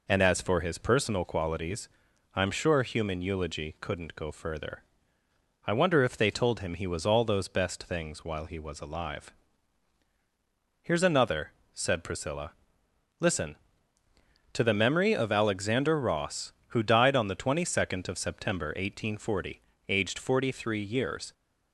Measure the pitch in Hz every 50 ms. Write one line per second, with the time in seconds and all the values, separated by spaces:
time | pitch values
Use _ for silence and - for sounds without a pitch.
0 | _ - 101 95 95 92 87 - - - 92 85 82 85 82 - - - 117 139
1 | - - 107 92 85 - - 85 80 80 80 80 82 82 101 - - _ _ _
2 | _ _ _ _ _ _ _ 92 95 98 98 - - 160 156 135 120 - - 117
3 | 107 101 92 90 90 95 98 92 90 82 - - 78 78 - _ - - 104 85
4 | 85 78 - - 80 76 - - - 82 78 76 - - - - _ _ _ _
5 | _ _ _ _ _ _ _ _ _ _ _ _ _ - 104 120 165 185 170 147
6 | 127 123 - - 113 101 - - 123 120 117 101 101 87 85 85 98 90 87 82
7 | 87 107 107 117 117 110 104 98 92 - _ 98 92 90 - - - - 92 85
8 | 80 78 76 - - 82 78 76 78 76 82 80 76 78 76 - 76 73 73 85
9 | 85 76 73 - - - - _ _ _ _ _ _ _ _ _ _ _ _ _
10 | _ _ _ _ _ _ _ _ _ _ _ _ _ _ _ _ _ - 170 170
11 | 180 185 156 135 120 - 80 78 73 - _ _ _ _ _ - - - 92 85
12 | - - 87 - - 80 73 71 73 76 _ _ _ _ _ _ _ _ _ _
13 | _ _ _ _ 165 170 - - 87 76 73 _ _ _ _ _ _ _ _ _
14 | _ _ _ _ _ _ _ _ _ _ _ - 123 113 107 101 110 123 151 170
15 | 190 220 220 - 117 101 107 104 107 107 98 92 95 104 110 127 143 156 160 151
16 | 127 101 82 76 73 - - - - - _ _ _ _ - 120 110 101 113 113
17 | 123 139 135 131 110 98 95 - - 127 139 170 175 - - 107 92 - 98 92
18 | 90 - 90 - - 90 85 - - 117 98 87 78 76 - - 95 101 - -
19 | - 110 104 104 - - 107 90 80 - - _ _ _ _ _ _ - 98 98
20 | 95 - - - - - 131 131 131 131 127 - - 117 110 107 104 98 113 131
21 | 117 76 - - - - _ _ _ _ _ _ _ _